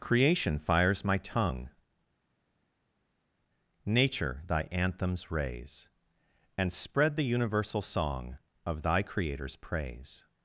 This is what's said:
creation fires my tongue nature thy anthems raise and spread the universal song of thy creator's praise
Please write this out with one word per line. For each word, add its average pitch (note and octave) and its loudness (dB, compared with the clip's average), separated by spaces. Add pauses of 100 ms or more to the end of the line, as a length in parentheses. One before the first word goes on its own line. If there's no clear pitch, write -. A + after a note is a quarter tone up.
creation A#2+ 4
fires F2+ 4
my F#2+ 2
tongue C#2 -2 (2250)
nature G#2 2
thy D#2+ 0
anthems F2+ -2
raise C2 -6 (680)
and F#2 0
spread D3 0
the D3+ 0
universal A2 0
song C2 -2 (260)
of D2+ -4
thy E2+ 2
creator's C#2 -4
praise C2 -8 (180)